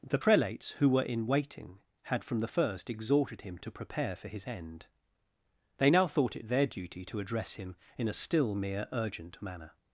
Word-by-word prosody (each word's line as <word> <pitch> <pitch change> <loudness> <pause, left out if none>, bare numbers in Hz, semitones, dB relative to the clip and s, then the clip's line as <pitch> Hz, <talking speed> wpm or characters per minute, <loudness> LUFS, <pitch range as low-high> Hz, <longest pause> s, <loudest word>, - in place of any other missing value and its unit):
The - - 0
prelates - - +4
who 140 - +5
were 130 0 +5
in 115 -3 -3
waiting 135 -8 -2 0.2
had - - -2
from 115 - -2
the 115 - 0
first 115 - -1
exhorted 120 +5 +1
him 90 -3 -10
to - - -9
prepare - - -4
for 105 - -11
his 105 +1 -9
end. 80 -9 -9 0.9
They 140 +1 +7
now 185 +2 +7
thought 145 -5 +1
it 110 - -12
their 135 +3 +4
duty 90 -5 -9
to 100 +3 -6
address 110 +3 -3
him 95 -3 -10 0.2
in 120 - -1
a 105 - -1
still 140 - +2
mere 100 +1 -3
urgent 100 -7 -5
manner. 90 -6 -9
110 Hz, 195 wpm, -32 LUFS, 95-130 Hz, 0.9 s, They